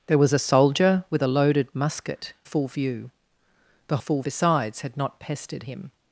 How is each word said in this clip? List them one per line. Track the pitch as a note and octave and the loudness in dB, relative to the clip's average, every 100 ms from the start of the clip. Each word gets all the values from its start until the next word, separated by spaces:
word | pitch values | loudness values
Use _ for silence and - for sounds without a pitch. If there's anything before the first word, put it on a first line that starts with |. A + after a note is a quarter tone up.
| - | 2
There | D3+ | 4
was | C#3+ | 4
a | C#3+ | 2
soldier | - C3 C#3 C#3+ F#3 F#3+ - | 4 6 6 4 2 2 0
with | D3+ | -2
a | C3+ | 0
loaded | C#3 C#3+ D3 C3+ | 2 2 2 -2
musket | C3 D3 - - - - - | -4 -4 -4 -10 -12 -14 -18
full | - D#3 C3+ | -6 -4 -4
view. | - C3+ A#2 A#2+ _ _ _ _ _ _ _ - | -4 -6 -6 -12 _ _ _ _ _ _ _ -6
The | C#3 | -4
full, | - C#3+ | -2 -4
besides, | C3+ - F3 D#3 A2 - | -4 0 0 2 -2 -8
had | C3+ C#3 | -10 -6
not | C#3 _ | -6 _
pestered | - D3 - - | -10 -10 -10 -12
him. | A2 - F#3 _ _ | -12 -14 -16 _ _